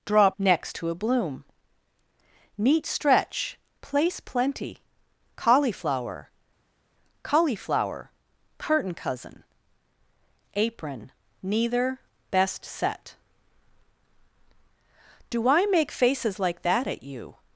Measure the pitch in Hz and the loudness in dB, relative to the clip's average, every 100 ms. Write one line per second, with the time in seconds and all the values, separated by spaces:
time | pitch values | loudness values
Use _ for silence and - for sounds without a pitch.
0 | - 214 196 - 196 175 - - 165 170 | 2 4 4 4 2 2 0 -6 -4 -2
1 | 220 254 175 135 - _ _ _ _ _ | 0 0 0 -6 -14 _ _ _ _ _
2 | _ _ _ _ _ - 226 311 - - | _ _ _ _ _ -2 2 2 0 -2
3 | 294 233 - - - - _ _ - 285 | 4 4 2 -8 -8 -12 _ _ -2 0
4 | 330 - - 247 262 269 131 - _ _ | 0 -2 -6 -2 -2 -2 -10 -10 _ _
5 | _ _ _ - 233 262 285 - 156 131 | _ _ _ -2 4 4 4 -2 -2 -2
6 | 120 82 - _ _ _ _ _ _ _ | -4 -8 -12 _ _ _ _ _ _ _
7 | _ _ - 302 330 214 - 139 101 73 | _ _ 0 2 2 -2 -2 0 0 -6
8 | - _ _ _ _ _ - 311 185 165 | -12 _ _ _ _ _ 0 0 0 -4
9 | 156 127 - - _ _ _ _ _ _ | -6 -6 -10 -18 _ _ _ _ _ _
10 | _ _ _ _ _ 208 226 226 151 127 | _ _ _ _ _ -2 -2 -4 -10 -10
11 | 123 _ _ _ 185 214 233 240 254 262 | -14 _ _ _ -4 0 0 0 -2 -4
12 | _ _ _ 185 190 - - - 156 - | _ _ _ 0 0 -2 -14 -4 -4 -4
13 | - - _ _ _ _ _ _ _ _ | -14 -20 _ _ _ _ _ _ _ _
14 | _ _ _ _ _ _ _ _ _ _ | _ _ _ _ _ _ _ _ _ _
15 | - - - 240 233 311 415 359 294 - | -20 -20 -4 0 2 2 4 2 0 2
16 | 254 269 220 190 185 175 175 202 262 - | 2 2 -2 -2 -2 -2 0 0 -2 -8
17 | 139 131 80 - _ | -8 -10 -12 -16 _